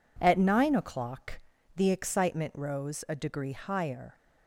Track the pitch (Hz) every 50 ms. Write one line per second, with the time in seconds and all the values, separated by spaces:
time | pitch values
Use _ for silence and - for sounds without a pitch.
0 | _ _ _ - 175 180 175 180 190 190 202 233 269 311 285 208 - - - 131
1 | 120 120 131 - _ - - - - - _ _ _ _ - - 196 190 185 185
2 | - - - 202 185 180 - 160 156 143 - 143 143 143 143 139 139 143 151 -
3 | - - 151 135 - 147 - 143 139 135 131 - - - 196 190 170 147 123 123
4 | 123 120 - _ _ _ _ _ _